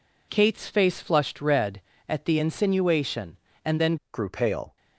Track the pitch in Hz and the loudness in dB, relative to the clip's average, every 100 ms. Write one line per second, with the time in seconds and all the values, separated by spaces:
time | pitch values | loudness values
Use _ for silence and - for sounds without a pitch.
0 | _ _ _ - 214 - - 214 185 - | _ _ _ 2 2 0 -4 2 2 0
1 | - 156 143 - 147 139 104 98 _ _ | 0 2 2 -4 0 2 0 -6 _ _
2 | - 147 - 156 156 - 202 190 180 160 | -6 -4 0 0 0 0 0 2 2 0
3 | 139 123 90 82 _ _ 156 156 160 165 | 0 -6 -8 -14 _ _ -2 0 2 0
4 | _ - 98 - 117 82 - _ _ | _ -6 -6 0 0 0 -6 _ _